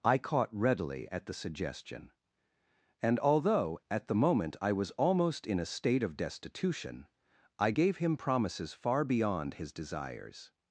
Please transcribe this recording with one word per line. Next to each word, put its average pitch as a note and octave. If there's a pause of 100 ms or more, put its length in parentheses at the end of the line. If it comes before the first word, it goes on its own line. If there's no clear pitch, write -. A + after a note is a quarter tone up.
"I B2
caught C3
readily F#2
at F2+
the -
suggestion, D2+ (880)
and, A#2
although D3 (100)
at G#2
the G#2+
moment A2
I G2+
was G2
almost F3
in F#2+
a E2+
state B2
of E2
destitution, D2 (520)
I A2
gave F3
him D#3+
promises A#2
far C3
beyond G#2
his D2+
desires. C2 (200)